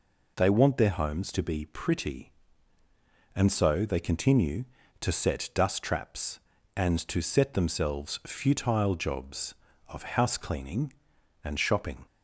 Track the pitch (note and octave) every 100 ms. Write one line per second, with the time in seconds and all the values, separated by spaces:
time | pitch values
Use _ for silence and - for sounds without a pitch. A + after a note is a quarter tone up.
0 | _ _ _ - F#2+ G2+ C#3 C3 G#2+ E2+
1 | D2+ D#2 F#2+ - E2+ D#2 D2+ - - E3
2 | - C2 - _ _ _ _ _ _ _
3 | _ _ _ F2 G2 - E2 D#2 G#2+ F2
4 | - E2+ C3+ C3+ D#2 D2+ B2+ _ _ _
5 | - - - C2+ - - F#2 - - D#2+
6 | - - - - _ _ _ - F2+ E2
7 | - F2+ - - C#3 - E2+ - D#2 C#2+
8 | C#2+ - - - C3+ C#3 B2 A2 G2+ F2
9 | - C2+ C2+ - - - _ _ - -
10 | - - B2 - - D2+ C2+ F#2+ D3 _
11 | _ _ _ _ D2+ D2 - G2+ - C2
12 | - _